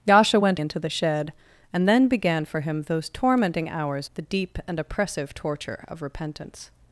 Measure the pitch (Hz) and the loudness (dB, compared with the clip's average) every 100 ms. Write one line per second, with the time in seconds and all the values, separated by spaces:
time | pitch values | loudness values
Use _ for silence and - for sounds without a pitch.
0 | - 202 220 214 196 180 151 165 160 - | 8 6 8 4 4 0 -2 -4 -6 -2
1 | 165 151 151 - _ _ _ 175 185 233 | 0 0 -4 -10 _ _ _ 0 4 6
2 | 262 247 180 160 151 156 151 156 147 160 | 6 2 2 0 -2 -4 -4 -4 -2 -4
3 | 156 - 254 254 190 170 160 165 147 139 | -4 -2 2 2 2 -2 -4 -4 -4 -4
4 | 139 - 156 196 185 - - 165 151 - | -8 -12 -4 -4 -4 -8 -8 -8 -6 -4
5 | 196 - 139 - 156 147 - - - 165 | -4 -4 -8 -6 -6 -6 -8 -12 -12 -10
6 | 143 - 156 147 156 - - _ _ | -10 -8 -10 -10 -16 -16 -20 _ _